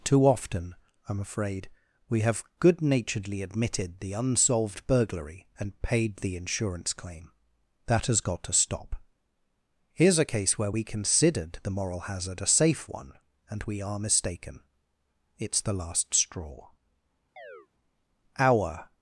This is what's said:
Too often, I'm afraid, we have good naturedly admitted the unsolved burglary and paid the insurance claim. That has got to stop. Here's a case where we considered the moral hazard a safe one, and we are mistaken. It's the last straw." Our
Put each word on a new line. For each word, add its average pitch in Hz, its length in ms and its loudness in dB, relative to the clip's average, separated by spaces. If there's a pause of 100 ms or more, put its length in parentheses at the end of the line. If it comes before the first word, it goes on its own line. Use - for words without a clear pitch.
Too 139 220 6
often, 95 500 2 (320)
I'm 101 120 -2
afraid, 98 500 -4 (400)
we 113 120 2
have 113 220 0 (160)
good 170 220 6
naturedly 107 600 0
admitted 95 580 -4
the 98 140 -8
unsolved 113 760 0
burglary 95 600 0 (120)
and 101 220 -6
paid 113 360 0
the 92 180 -4
insurance 87 580 -4
claim. 85 380 -14 (540)
That 113 220 2
has 117 140 2
got - 220 -4
to - 100 -6
stop. - 480 -2 (920)
Here's 170 260 6
a 147 60 4
case 101 320 0
where 104 140 -2
we 110 140 -2
considered 104 800 0
the 101 80 -4
moral 92 300 -4
hazard 92 400 -8
a 98 60 -2
safe - 420 4
one, 131 240 -14 (360)
and 107 140 -6
we 104 180 -6
are 101 180 -6
mistaken. 87 640 -2 (760)
It's - 220 -2
the 110 120 -2
last 87 420 -4
straw." - 540 -4 (1700)
Our 104 520 2 (120)